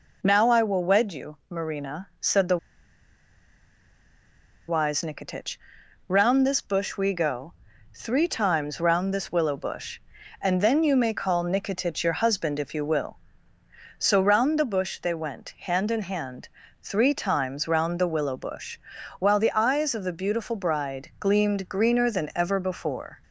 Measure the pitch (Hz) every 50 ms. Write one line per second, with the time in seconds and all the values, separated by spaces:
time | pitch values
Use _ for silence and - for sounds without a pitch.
0 | _ - - _ - 196 202 208 220 247 233 233 226 208 196 185 175 175 190 214
1 | 240 202 175 131 - 151 156 _ _ _ 175 165 165 160 156 147 143 135 143 170
2 | 196 - _ _ - - - 202 185 175 180 170 - _ _ - _ _ _ _
3 | _ _ - _ _ _ _ - _ _ - _ _ _ _ _ _ _ _ _
4 | _ - _ _ _ - _ - _ _ _ _ - - 170 160 151 151 147 -
5 | - 160 151 - 147 - - 135 - - - _ - - - - - - - -
6 | - - 180 196 202 233 262 269 262 262 277 - - - 196 196 196 - - -
7 | 196 196 190 170 165 151 127 123 135 170 - - - - - - - - - -
8 | - 226 233 285 330 330 - - 220 190 170 156 147 147 147 - 170 170 165 175
9 | 190 196 190 196 - - - 175 160 151 143 - - 113 - - - - - -
10 | - - - - - - - - - 196 185 180 190 220 277 311 320 302 277 262
11 | 233 226 214 - - 196 175 175 175 175 180 202 - - 185 - - 175 156 -
12 | - 170 160 - - 233 220 - - 151 147 143 143 - - 151 147 147 160 143
13 | 98 60 - - - - - - _ _ _ _ _ _ - - - - - -
14 | - - 214 196 190 196 208 220 254 294 320 302 302 233 202 185 190 - - -
15 | - 175 170 160 160 147 123 76 - - - _ - - 175 180 202 214 226 220
16 | 196 170 196 170 139 131 127 127 - - _ - - - - _ - - - 196
17 | 240 285 277 - - 202 170 147 135 131 135 147 - 160 165 160 160 170 175 170
18 | 180 175 160 156 147 139 131 - - 101 - - - - - - - - - -
19 | - - - - 190 202 208 202 208 226 - 214 220 247 277 294 311 285 - 214
20 | 185 185 170 165 190 196 208 226 - - 233 196 190 170 156 147 143 139 135 135
21 | 139 - - - - 196 202 208 208 208 202 190 190 - - 190 220 233 240 240
22 | 240 240 208 185 151 - - - 175 175 196 190 180 185 175 - - 156 131 107
23 | - - - - - _